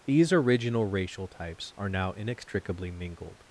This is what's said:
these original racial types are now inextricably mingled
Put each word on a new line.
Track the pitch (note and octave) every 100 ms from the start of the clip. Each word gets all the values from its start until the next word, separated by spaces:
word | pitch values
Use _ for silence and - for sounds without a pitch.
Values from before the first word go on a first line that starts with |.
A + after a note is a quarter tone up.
| -
these | C#3+ E3+
original | F3+ B2 B2 A#2+ A#2 G#2
racial | F#2+ F#2 -
types | F#2+ - E2+ E2+ -
are | - G2
now | F#2+ F#2
inextricably | G2+ G#2+ A#2+ - G2+ - F2+ F2+
mingled | F2 F2 E2+ F2 - -